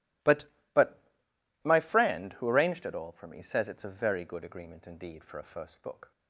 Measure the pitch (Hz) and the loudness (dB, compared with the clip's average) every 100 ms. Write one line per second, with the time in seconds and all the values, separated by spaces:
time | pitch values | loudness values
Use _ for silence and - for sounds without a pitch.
0 | _ _ - 147 - _ _ - 139 - | _ _ 4 4 0 _ _ 4 4 0
1 | _ _ _ _ _ _ 151 165 - 220 | _ _ _ _ _ _ 2 2 4 2
2 | 226 82 98 - 120 127 170 175 92 85 | 2 -2 -8 -6 2 4 4 -2 -8 -8
3 | 82 - 82 78 90 120 104 95 101 95 | -10 -14 -18 -16 -4 -2 -2 -6 -12 -2
4 | 110 92 87 87 85 92 85 82 - 85 | -2 -2 -4 -10 -10 -12 -14 -16 -16 -12
5 | 87 80 - 78 - - 76 - 71 - | -12 -14 -14 -14 -12 -12 -12 -12 -12 -12
6 | - _ | -20 _